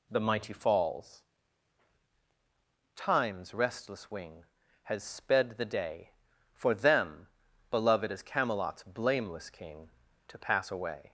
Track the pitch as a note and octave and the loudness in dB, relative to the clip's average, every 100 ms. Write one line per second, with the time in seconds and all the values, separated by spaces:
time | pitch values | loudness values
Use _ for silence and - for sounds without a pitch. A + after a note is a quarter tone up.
0 | _ A2+ A2 G#2+ - G#2 A#2 G2+ E2 C#2+ | _ -2 0 -2 -4 -2 2 4 2 -4
1 | - - _ _ _ _ _ _ _ _ | -12 -20 _ _ _ _ _ _ _ _
2 | _ _ _ _ _ _ _ _ _ - | _ _ _ _ _ _ _ _ _ -6
3 | - E3+ A#2 F#2+ F2+ G#2 B2 - - G2 | 2 4 4 -4 -8 0 0 0 -12 -14
4 | - G#2 E2 D#2+ - _ _ _ - G#2+ | -10 -10 -10 -16 -20 _ _ _ -6 -6
5 | - - - C3+ B2 A2+ A2 G#2+ E2+ E2 | -6 -16 2 2 2 -4 -4 -2 -4 -8
6 | F#2 _ _ _ _ _ C3 G#2+ C#3 D3 | -16 _ _ _ _ _ 0 4 6 6
7 | F2 D#2 F#2+ _ _ _ _ A#2 A2+ A2 | 2 -8 -20 _ _ _ _ 2 6 4
8 | G#2 G2 - C#3+ B2 G#2 E2+ - - F#2 | 2 -6 -4 -2 0 0 -2 -6 -14 -2
9 | A#2 C3+ G#2 E2 - - E2+ D2+ D#2+ _ | 0 0 -4 -10 -14 -16 -16 -16 -18 _
10 | _ _ - - - G2+ - F#2+ F2 D2 | _ _ -20 -12 -2 -2 0 -6 -6 -8
11 | - | -12